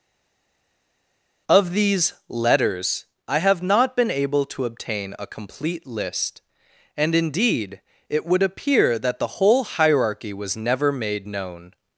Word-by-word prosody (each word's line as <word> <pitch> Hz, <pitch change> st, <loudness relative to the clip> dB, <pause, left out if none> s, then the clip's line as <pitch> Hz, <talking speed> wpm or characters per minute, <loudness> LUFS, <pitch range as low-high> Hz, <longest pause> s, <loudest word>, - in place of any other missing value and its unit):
Of 190 Hz, -3 st, +6 dB
these 200 Hz, -3 st, +2 dB, 0.2 s
"Letters" 110 Hz, -6 st, +1 dB, 0.2 s
I -, -, +1 dB
have 195 Hz, +1 st, +2 dB
not 240 Hz, +8 st, +2 dB
been 245 Hz, -2 st, +2 dB
able 140 Hz, 0 st, 0 dB
to 135 Hz, -, -6 dB
obtain 105 Hz, -4 st, -5 dB
a 100 Hz, -, -10 dB
complete 155 Hz, -, -7 dB
list, 115 Hz, -5 st, -4 dB, 0.5 s
and 155 Hz, +2 st, +1 dB
indeed 160 Hz, -, 0 dB, 0.3 s
it 155 Hz, +2 st, -1 dB
would 180 Hz, +2 st, +2 dB
appear 195 Hz, -, +2 dB
that 125 Hz, +2 st, -3 dB
the -, -, -4 dB
whole 220 Hz, +7 st, +5 dB
hierarchy 140 Hz, -, +1 dB
was 100 Hz, 0 st, -4 dB
never 125 Hz, +6 st, +1 dB
made 105 Hz, -6 st, -4 dB
known. 90 Hz, -3 st, -9 dB
140 Hz, 130 wpm, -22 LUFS, -, 0.5 s, Of